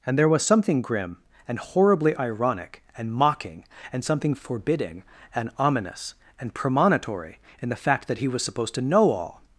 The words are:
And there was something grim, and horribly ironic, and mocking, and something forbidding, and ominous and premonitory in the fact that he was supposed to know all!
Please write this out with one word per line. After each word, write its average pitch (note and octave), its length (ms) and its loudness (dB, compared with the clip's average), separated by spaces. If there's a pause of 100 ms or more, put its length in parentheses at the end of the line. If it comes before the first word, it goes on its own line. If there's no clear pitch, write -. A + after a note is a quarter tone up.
And C3 120 0
there D3+ 120 4
was D#3 140 2
something G3+ 400 2
grim, F#2+ 360 -4 (300)
and A#2+ 100 -4
horribly F3+ 580 2
ironic, A2+ 680 -4 (120)
and A2+ 160 -6
mocking, B2 520 0 (280)
and B2+ 120 -4
something D3+ 300 0
forbidding, A2+ 720 -4 (300)
and A#2 240 -4
ominous C3+ 560 -2 (260)
and A#2 140 -10
premonitory C3 880 0 (200)
in A#2+ 100 -6
the A#2 60 -2
fact - 320 -2
that B2 120 -4
he C3+ 80 -2
was B2 160 -4
supposed - 320 -6
to B2+ 60 -4
know F3 280 4
all! F2+ 320 -6 (160)